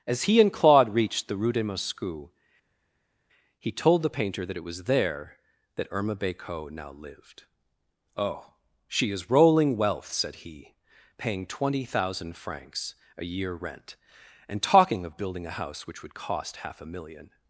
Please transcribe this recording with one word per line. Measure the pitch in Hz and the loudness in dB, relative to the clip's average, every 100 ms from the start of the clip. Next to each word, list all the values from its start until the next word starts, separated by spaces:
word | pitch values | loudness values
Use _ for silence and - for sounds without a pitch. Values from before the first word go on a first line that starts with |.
| - | -4
As | 123 | -2
he | - 226 | 4 6
and | 214 | 6
Claude | - 156 143 117 | 6 8 8 8
reached | 107 110 - - | 2 2 -2 -4
the | |
Rue | 98 113 | -2 0
de | 117 | 0
Moscou, | 107 95 - - 98 78 71 _ _ _ _ _ _ _ _ _ _ _ _ _ | -2 -4 -8 -6 -6 -6 -12 _ _ _ _ _ _ _ _ _ _ _ _ _
he | 113 | -8
told | - 156 175 | 2 4 4
the | 156 | 0
painter | - 101 95 | -2 -4 -4
that | 92 90 | -6 -6
it | |
was | 85 87 | -8 -8
there | 90 135 92 73 76 - _ _ _ | 0 0 0 -4 -10 -20 _ _ _
that | - - | -8 -4
Irma | 95 104 | -4 -4
Bécot | 101 98 90 - 85 73 | -2 -4 -6 -10 -10 -10
now | 78 71 | -12 -14
lived. | 71 73 - _ - _ _ _ _ _ _ _ | -14 -16 -18 _ -20 _ _ _ _ _ _ _
'Oh! | - 101 76 - _ _ _ _ | -6 -4 -6 -14 _ _ _ _
she | - 113 | -2 -2
is | 98 - | -4 2
rolling | 131 165 156 147 | 6 8 8 4
wealth,' | 110 104 - - | 2 0 0 -6
said | - - - 85 | -6 -6 -8 -14
he, | 76 - _ _ - _ - | -16 -20 _ _ -20 _ -6
'paying | 120 95 | -4 -4
twenty | 92 - 139 139 | -6 -4 -2 -2
thousand | 123 110 92 95 85 82 | -2 -2 -2 -4 -8 -10
francs | - 73 67 - - - _ - | -10 -10 -10 -12 -12 -16 _ -10
a | |
year | 87 92 95 | -6 -4 -6
rent | 87 85 69 - - _ - - - - | -6 -10 -10 -18 -20 _ -20 -20 -20 -10
and | 104 | -6
talking | - 190 185 104 | 6 6 6 0
of | 87 - | -6 -6
building | 98 90 | -6 -6
a | 85 90 | -8 -8
house | 76 76 - | -8 -10 -14
which | - | -14
would | 76 | -16
cost | - - 85 - - | -14 -6 -6 -6 -12
half | - - | -12 -12
a | |
million. | 78 90 80 76 78 _ | -12 -10 -12 -14 -18 _